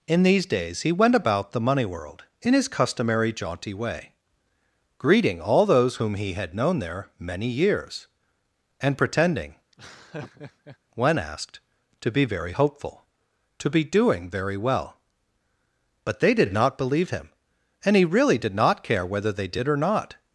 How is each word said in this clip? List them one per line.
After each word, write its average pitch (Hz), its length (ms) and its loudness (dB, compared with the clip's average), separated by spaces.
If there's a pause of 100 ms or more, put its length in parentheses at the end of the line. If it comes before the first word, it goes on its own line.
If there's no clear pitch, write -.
In 175 160 4
these 185 220 4
days 87 360 -4
he 156 100 0
went 220 240 4
about 104 360 0
the 120 100 -2
money 127 240 2
world 80 380 -10 (180)
in 240 140 2
his 269 120 2
customary 113 640 0
jaunty 98 420 -8
way, 101 400 -8 (840)
greeting 139 420 2
all 123 280 4
those 127 300 4
whom 107 200 -2
he 101 180 -4
had 87 220 -8
known 147 240 0
there 90 400 -8
many 90 280 -6
years 127 600 -4 (720)
and 135 160 0
pretending, 139 580 0 (1400)
when 139 220 2
asked, 76 420 -12 (420)
to 120 100 -2
be 139 140 2
very 87 260 -6
hopeful, - 560 -4 (540)
to 147 100 -2
be 156 140 0
doing 143 440 0
very 98 280 -6
well; 104 420 -4 (1040)
but 113 140 -4
they - 160 4
did 196 180 2
not 117 240 2
believe 143 340 -2
him, 73 200 -8 (560)
and 208 120 4
he 185 80 8
really 190 340 2
did 107 160 -4
not 135 280 2
care 95 220 0
whether 101 260 -2
they 98 160 -6
did 123 220 -4
or 147 80 0
not. 165 380 -4 (200)